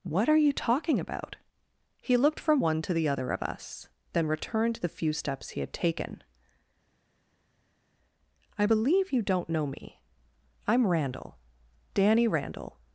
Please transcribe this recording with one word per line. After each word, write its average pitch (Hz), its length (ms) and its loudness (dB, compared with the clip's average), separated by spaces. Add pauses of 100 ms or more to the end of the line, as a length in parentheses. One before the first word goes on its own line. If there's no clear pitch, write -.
What 190 260 0
are 311 80 6
you 302 140 4
talking 262 480 0
about?" - 360 -6 (640)
He 247 160 2
looked 277 220 2
from 302 200 2
one 160 260 2
to - 100 -2
the 160 160 2
other 135 220 -2
of - 120 -2
us, - 460 -8 (240)
then 165 140 0
returned 220 500 -2
the - 100 -4
few 156 240 -4
steps - 380 -6
he - 100 -8
had 139 140 -6
taken. - 500 -4 (2250)
"I 208 100 2
believe 247 500 2
you 240 80 2
don't 185 260 0
know 160 180 0
me. - 360 -10 (680)
I'm 240 180 2
Randall, 156 520 -2 (560)
Danny 220 340 4
Randall." - 520 -4 (160)